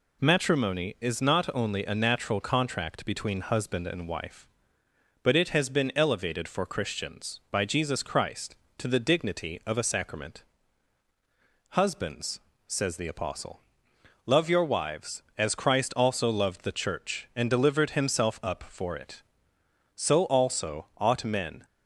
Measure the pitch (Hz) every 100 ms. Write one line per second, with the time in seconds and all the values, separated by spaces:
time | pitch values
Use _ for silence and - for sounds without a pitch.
0 | _ _ 139 185 - 156 107 90 90 -
1 | 120 113 135 165 170 131 113 101 101 104
2 | 113 120 - 104 - 127 123 - 80 -
3 | - 101 110 95 - 110 101 90 87 90
4 | 85 80 85 - - _ _ _ _ _
5 | _ _ 127 143 180 156 131 139 135 147
6 | 156 104 90 80 82 - 92 - - -
7 | 71 - - - _ 101 104 147 151 127
8 | - 147 87 - - - _ - 127 127
9 | 117 170 104 - 82 85 - 110 - 98
10 | 85 85 71 - _ _ _ _ _ _
11 | _ _ _ _ _ _ _ - 202 -
12 | 85 71 - - _ _ _ - 98 82
13 | 85 - 80 69 - - _ _ _ _
14 | - _ - 143 160 175 165 104 76 78
15 | - - _ - 110 - 143 131 127 -
16 | 127 - 117 107 98 90 98 - 104 82
17 | - - - 120 120 123 143 143 147 -
18 | 139 - 110 - 95 90 - - 90 76
19 | 67 - _ _ _ _ _ _ _ -
20 | - 147 185 131 131 - 80 76 - -
21 | 107 127 113 104 82 - - _